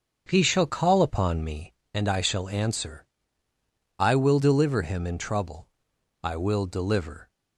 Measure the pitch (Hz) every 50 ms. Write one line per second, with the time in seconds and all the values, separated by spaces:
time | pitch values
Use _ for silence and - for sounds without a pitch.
0 | _ _ _ _ _ - - 190 170 - - 190 170 143 - - 160 175 190 190
1 | 170 - - - 95 87 82 80 78 80 76 76 90 - _ _ _ _ - 104
2 | 104 101 95 95 90 - - 98 92 98 101 101 107 113 110 - - 80 76 73
3 | _ _ _ _ _ _ _ _ _ _ _ _ _ _ _ _ _ _ _ -
4 | 98 107 127 135 135 139 143 143 135 143 139 139 156 147 135 113 85 78 95 90
5 | 87 87 87 87 - - 107 104 98 80 76 85 - _ _ _ _ _ _ _
6 | _ _ _ _ - 82 85 82 90 101 107 101 101 92 90 95 90 98 107 101
7 | 82 76 76 - - _ _ _ _ _ _